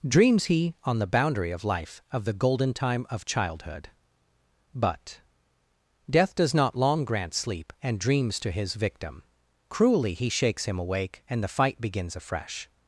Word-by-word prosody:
Dreams 205 - +7
he, 170 -1 +2
on 125 -3 0
the 105 - 0
boundary 100 - +1
of 85 -2 -8
life, 95 -6 -4
of 105 - -4
the 115 - -1
golden 130 +4 +2
time 125 0 -2
of 110 - -6
childhood? 85 -8 -4 0.8
"But - - -3 0.9
Death 180 +4 +5
does 165 -5 +2
not 135 -4 +3
long 140 +4 +2
grant 105 -9 -3
sleep 85 -2 -3
and 120 -5 -2
dreams 125 0 +1
to 115 - -4
his 95 -1 -3
victim. 105 -2 -5 0.5
Cruelly 215 - +3
he 125 +6 -2
shakes 115 0 +1
him 95 -3 -3
awake, 95 +2 -4
and 120 -3 -2
the 95 - -5
fight 135 -3 +2
begins 95 -6 -5
afresh. - - -8
120 Hz, 165 wpm, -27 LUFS, 95-135 Hz, 0.9 s, Dreams